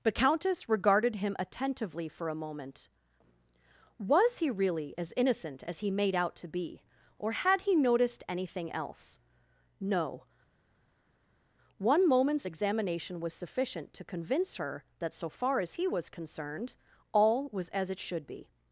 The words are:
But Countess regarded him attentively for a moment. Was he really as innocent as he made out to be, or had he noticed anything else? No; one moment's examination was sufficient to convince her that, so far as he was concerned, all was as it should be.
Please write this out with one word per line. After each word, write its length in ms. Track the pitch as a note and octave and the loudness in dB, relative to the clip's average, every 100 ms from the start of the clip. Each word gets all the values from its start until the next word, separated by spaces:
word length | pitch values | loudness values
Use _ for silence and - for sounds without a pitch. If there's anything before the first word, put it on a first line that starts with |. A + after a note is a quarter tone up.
But 120 | A3+ | 2
Countess 520 | - C4+ D#4 F#4+ F4+ - | 4 2 4 2 -2 0
regarded 500 | G#3+ G3+ G3+ A#3 G#3 | 2 6 6 4 0
him 180 | G3+ G3 | -2 -2
attentively 680 | F#3 - C4+ C4 G3 D#3+ D#3+ | -6 -2 -4 -2 -4 -4 -8
for 200 | - E3 | -4 -4
a 80 | |
moment. 540 | D#3 D#3 D3+ C3+ - - _ _ _ _ _ _ _ _ _ _ - | -2 -4 -6 -8 -12 -16 _ _ _ _ _ _ _ _ _ _ -10
Was 400 | G3 D4+ A#4+ - | 4 6 6 2
he 100 | D#4 | 0
really 460 | G3 F#3+ E3 D3 - | 2 2 2 -4 -6
as 160 | E3+ | -4
innocent 480 | - C4 - D#3 C3+ | 2 2 2 -4 -6
as 160 | - - | -8 -4
he 120 | G#3 | -2
made 240 | G3 G3+ | 0 0
out 200 | F3+ F3+ - | 2 -2 -4
to 100 | E3+ | -6
be, 360 | F3 F3 - _ _ _ _ | -4 -4 -8 _ _ _ _
or 140 | G#3+ | -4
had 280 | A3 F#4 F#4+ | 0 2 2
he 140 | G4+ | 4
noticed 480 | E4+ B3+ A#3 A#3+ - - | 4 6 4 2 0 -6
anything 440 | F3+ F#3 F#3+ E3+ | -4 -4 -6 -4
else? 480 | - D3 - - - _ _ _ _ _ _ | -4 -6 -8 -10 -12 _ _ _ _ _ _
No; 460 | G3 F#3 D3+ - _ _ _ _ _ _ _ _ _ _ _ _ _ _ _ _ | 0 0 0 -4 _ _ _ _ _ _ _ _ _ _ _ _ _ _ _ _
one 300 | G3 D#4+ F#4 | 2 4 6
moment's 400 | B3+ C4+ D4+ | 6 4 0
examination 760 | F#3 D#3+ G3+ A3 G3 E3+ - F3+ | -4 -2 0 0 0 -2 -4 -4
was 140 | E3 | -4
sufficient 600 | - F3 - C4 F3 C#3+ | -6 -6 -4 -2 -4 -8
to 100 | - | -12
convince 540 | - E3+ E3+ C#4+ F#4 - | -8 -8 -2 -2 -2 -4
her 260 | D3 C#3+ _ _ | -6 -6 _ _
that, 140 | E3 | -6
so 160 | - D#3+ | -4 -8
far 300 | - B3+ C4 | -2 0 0
as 160 | F3 | -2
he 120 | - F4+ | -2 0
was 220 | G3 - | 0 -4
concerned, 680 | - D#3+ - D3 D3+ B3 - _ _ _ | -8 -8 -6 -6 -6 -8 -10 _ _ _
all 380 | G#3 A3 A#3+ C#4+ | 4 4 4 -2
was 180 | G3+ F3 | -6 -4
as 220 | G3 F#3 | -2 -2
it 80 | F#3 | -4
should 260 | - E3+ | -4 -4
be. 240 | C#3+ D#3 - _ _ | -6 -12 -14 _ _